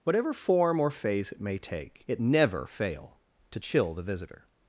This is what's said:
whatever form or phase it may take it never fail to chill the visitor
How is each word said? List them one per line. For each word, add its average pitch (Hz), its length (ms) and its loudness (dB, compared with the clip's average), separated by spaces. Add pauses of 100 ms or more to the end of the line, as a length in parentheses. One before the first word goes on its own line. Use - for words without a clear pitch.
whatever 240 300 2
form 170 460 2
or 147 100 4
phase 101 420 -2
it - 80 -16
may 98 200 -4
take - 480 -10
it 120 140 -2
never 117 460 4
fail 73 560 -6 (300)
to - 100 -10
chill 98 360 0
the 85 100 -8
visitor 92 460 -8 (200)